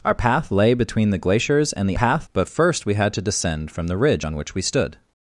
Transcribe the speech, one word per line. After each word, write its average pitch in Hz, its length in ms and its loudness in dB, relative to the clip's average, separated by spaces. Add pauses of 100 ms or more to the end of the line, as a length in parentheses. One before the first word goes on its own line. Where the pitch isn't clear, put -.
Our 208 120 0
path 123 360 0
lay 107 220 4
between 110 380 0
the 92 80 0
glaciers 143 540 0
and 98 140 -2
the 92 100 0
path, 123 380 0
but 92 160 0
first - 380 0
we 104 80 0
had 104 200 0
to 104 80 -4
descend 80 480 -4
from 85 180 -6
the 90 100 -2
ridge 107 280 2
on 78 140 -4
which 73 160 -8
we 95 80 -2
stood. 87 360 -2 (260)